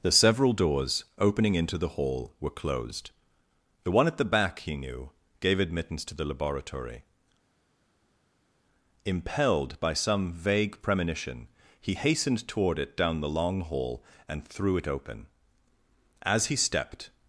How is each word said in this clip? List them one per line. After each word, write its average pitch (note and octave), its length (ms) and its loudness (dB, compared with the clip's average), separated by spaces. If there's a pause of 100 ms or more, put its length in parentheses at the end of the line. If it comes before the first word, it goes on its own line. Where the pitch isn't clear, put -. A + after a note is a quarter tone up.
The F2+ 80 4
several A#2 420 6
doors D2 520 2 (140)
opening G#2 340 4
into E2+ 240 0
the E2 120 -2
hall B1+ 500 -4
were - 180 -6
closed. B1 540 -6 (720)
The F2+ 80 0
one B2 160 6
at D#3+ 100 -2
the C#3 80 2
back, G2+ 340 0
he D#2 160 -6
knew, C2 360 -10 (300)
gave F#2 180 4
admittance E2 460 -2
to - 100 -12
the D#2 100 -4
laboratory. C2+ 800 -6 (2000)
Impelled F#2 760 0
by E2 120 0
some G2 380 0
vague G2+ 500 0
premonition, E2 680 -2 (320)
he F#2+ 140 -2
hastened C#3+ 540 0
toward F2+ 300 0
it C#2+ 180 -4
down E2 260 0
the D2 80 -2
long E2+ 320 0
hall C2 420 -6 (260)
and D2+ 180 -8
threw F#2+ 300 0
it E2 100 -2
open. C2+ 400 -8 (920)
As G#2+ 260 2
he D3 80 -2
stepped - 540 -2 (200)